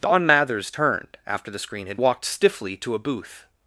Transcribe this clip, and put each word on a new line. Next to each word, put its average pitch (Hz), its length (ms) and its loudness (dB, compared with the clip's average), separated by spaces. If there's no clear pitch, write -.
Don 180 240 4
Mathers 139 460 2
turned, - 480 -2
after 101 240 -6
the 101 80 -10
screen 101 280 -10
had 98 120 -10
walked 123 260 2
stiffly 104 540 0
to 120 180 -4
a - 20 -4
booth. 104 480 -8